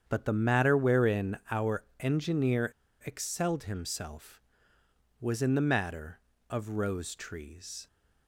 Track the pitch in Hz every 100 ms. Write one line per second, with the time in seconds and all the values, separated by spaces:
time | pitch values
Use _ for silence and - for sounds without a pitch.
0 | _ - - 107 117 123 135 143 131 127
1 | 117 104 98 104 - 110 110 107 _ -
2 | 131 151 151 160 131 120 117 _ _ _
3 | - - - - 175 165 - 95 85 -
4 | 78 76 - - _ _ _ _ _ _
5 | _ _ 117 113 131 139 147 123 90 82
6 | 78 - _ _ _ 120 107 107 101 92
7 | 90 - - 85 73 80 - - - _
8 | _ _